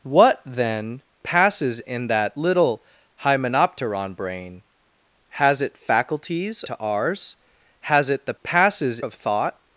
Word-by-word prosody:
What, 140 +6 +6
then, 120 -1 -4 0.2
passes 175 - +3
in 120 0 -7
that 110 +1 0
little 175 -6 +2 0.4
Hymenopteron 130 - 0
brain? 90 0 -9 0.7
Has 140 0 +3
it - - -4
faculties 175 +8 -2
to - - -8
ours, 105 -1 -2 0.5
has 145 -2 +3
it 140 - -2
the - - -4
passes 175 - +3
of - - -7
thought? 105 - -2
135 Hz, 115 wpm, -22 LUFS, 110-165 Hz, 0.7 s, What